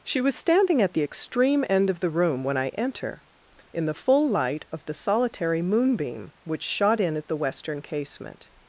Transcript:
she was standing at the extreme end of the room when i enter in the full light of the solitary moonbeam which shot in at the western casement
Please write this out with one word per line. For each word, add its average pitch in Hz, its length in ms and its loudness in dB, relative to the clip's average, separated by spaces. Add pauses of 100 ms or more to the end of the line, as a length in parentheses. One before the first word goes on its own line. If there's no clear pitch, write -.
she - 180 -2
was 262 140 2
standing 339 460 4
at 190 120 2
the 156 100 2
extreme 269 640 0
end 190 220 4
of 175 100 -2
the 180 100 0
room 156 340 2
when 135 140 0
i 135 120 0
enter - 540 -4 (500)
in 165 120 -2
the 151 80 -2
full 277 380 2
light 151 420 -2
of 151 140 -10
the 151 80 -6
solitary 196 680 0
moonbeam 175 720 0 (100)
which 156 200 -6
shot 214 380 2
in 160 160 0
at 151 100 -6
the 160 100 -2
western 143 440 -4
casement - 680 -8 (200)